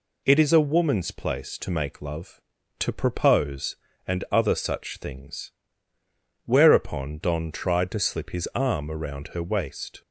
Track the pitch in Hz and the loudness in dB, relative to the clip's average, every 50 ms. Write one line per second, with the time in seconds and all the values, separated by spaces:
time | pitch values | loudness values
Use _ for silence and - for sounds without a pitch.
0 | _ _ _ _ _ - 139 147 156 135 165 160 151 143 147 170 170 160 123 98 | _ _ _ _ _ 4 4 4 6 6 6 4 4 4 2 2 2 2 2 0
1 | 82 - - - - 85 67 65 67 - - - - - 87 80 73 71 _ - | 0 -4 -10 -4 -4 -2 -2 -2 -6 -10 -12 -8 -4 -2 0 0 -2 -2 _ -8
2 | 73 73 73 78 90 - - _ _ _ _ _ _ _ _ _ - - - - | -8 -6 -6 -6 -8 -12 -18 _ _ _ _ _ _ _ _ _ -4 -4 -2 0
3 | - 127 - - - 143 123 87 73 71 69 69 - - - _ _ _ _ _ | -2 -2 0 2 4 4 4 4 2 -2 -4 -8 -8 -10 -10 _ _ _ _ _
4 | _ - 92 92 - - 98 113 113 110 87 - - - 73 - - - - - | _ -4 -4 -4 -2 2 2 2 2 2 0 0 -2 -4 -4 -4 -6 -12 -12 -8
5 | - 73 65 67 67 - - - - - _ _ _ _ _ _ _ _ _ _ | -8 -8 -8 -8 -12 -14 -14 -14 -14 -16 _ _ _ _ _ _ _ _ _ _
6 | _ _ _ _ _ _ _ _ _ - 120 135 156 160 131 101 - - - 71 | _ _ _ _ _ _ _ _ _ 2 4 6 8 8 6 6 4 0 -4 -4
7 | 67 71 76 78 - 90 85 82 82 80 - - - 95 87 90 92 90 - 104 | -4 -6 -8 -2 0 0 0 0 -2 -4 -6 -4 0 0 2 2 0 0 -2 -4
8 | - - - 85 78 - - 87 85 - _ 110 135 131 98 76 73 76 80 78 | -4 -2 -4 -4 -6 -4 -4 -4 -6 -4 _ -2 0 0 0 -2 -2 -4 -4 -4
9 | 78 71 71 71 69 - - 87 85 87 107 101 80 69 - - - - - - | -4 -4 -6 -6 -8 -6 -6 -6 -4 0 -2 -2 -2 -4 -8 -12 -14 -14 -14 -20
10 | _ _ | _ _